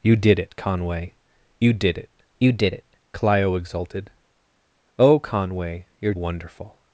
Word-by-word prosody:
"You 115 +1 +6
did 105 -3 +5
it, - - -7
Conway; 90 -2 -5 0.4
you 120 0 +5
did 95 -6 0
it - - -13 0.3
you 125 0 +5
did 105 -5 0
it!" - - -12 0.3
Clio 100 -3 +2
exulted. 90 +2 -8 0.9
"Oh, 140 +5 +8
Conway, 90 -6 -5
you're 105 0 -1
wonderful!" 85 -2 -9
95 Hz, 140 wpm, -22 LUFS, 90-105 Hz, 0.9 s, Oh